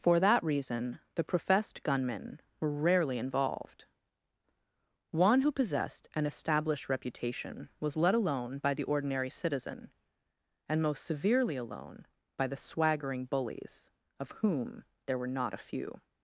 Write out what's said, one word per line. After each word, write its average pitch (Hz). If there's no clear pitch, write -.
For 170
that 202
reason 131
the 165
professed -
gunmen 131
were 151
rarely 147
involved. 131
One 202
who 277
possessed 156
an 151
established 151
reputation -
was 147
let 175
alone 139
by 143
the 139
ordinary 135
citizen; -
and 156
most 151
severely 185
alone 110
by 135
the 135
swaggering 143
bullies, -
of 139
whom 151
there 131
were 123
not 127
a -
few. -